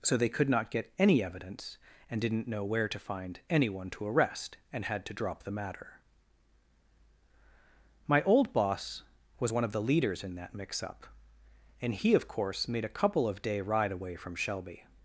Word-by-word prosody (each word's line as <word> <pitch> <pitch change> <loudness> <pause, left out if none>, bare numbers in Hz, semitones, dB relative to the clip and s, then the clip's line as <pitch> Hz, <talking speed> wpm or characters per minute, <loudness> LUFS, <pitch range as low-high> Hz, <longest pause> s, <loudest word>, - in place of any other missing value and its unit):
So 125 - +5
they 120 -1 +3
could 145 +4 +2
not 115 -5 +2
get 115 - -3
any 190 - +7
evidence 95 +1 -10 0.3
and 115 - -3
didn't 110 0 -1
know 105 -4 -3
where 110 +1 +1
to - - -5
find 95 -3 -8
anyone 105 - +2
to 105 - -7
arrest, 105 - +1 0.2
and - - -4
had - - -3
to - - -8
drop - - -5
the 100 - -7
matter. 100 -3 -8 2.1
My 145 0 +6
old 235 +5 +6
boss 100 -3 0 0.4
was 120 -2 0
one 120 +1 +1
of 110 - -1
the 110 -1 -1
leaders 120 - +2
in 90 -2 -7
that 90 +3 -12
mix 100 -2 -5
up - - -11 0.7
and 120 -1 -1
he, 220 0 +3
of - - +5
course, 95 +2 -2
made 115 -2 -2
a 110 - -3
couple 205 - +2
of 100 -1 -5
day 105 -3 -1
ride 105 0 +1
away 90 -2 -7
from 85 0 -11
Shelby. 95 -2 -4
105 Hz, 185 wpm, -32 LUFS, 95-120 Hz, 2.1 s, any